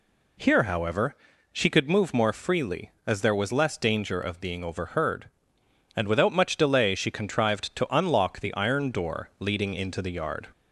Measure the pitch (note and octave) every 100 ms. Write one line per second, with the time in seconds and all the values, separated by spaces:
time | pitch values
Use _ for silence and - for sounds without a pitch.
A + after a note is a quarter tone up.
0 | _ _ _ _ - D4+ G#2+ F2 E2+ E2+
1 | B2 - _ _ _ - F3 E3 C3+ G3
2 | F#3+ B2 A2 - - F3+ A#2 E2 - _
3 | - G#2 A2 G#2 G2+ B2 D#3 - A2+ G#2+
4 | G2 F2+ D#2 F2 F#2 F2 F2 E2+ E2 -
5 | D3 F2+ - _ _ _ _ _ _ -
6 | G2 G#2+ G3 F3+ F3+ - D3 C3+ G#2 F#2+
7 | A2+ - G#2 - A2 G#2 - - - C3+
8 | F#3 A#2 F#2+ - G2+ G2+ G#2 C#3 C#3 G#2+
9 | E2 - - _ G2 G2+ G2+ F2+ F#2+ F#2+
10 | F#2 F2 D#2 D2+ - _ _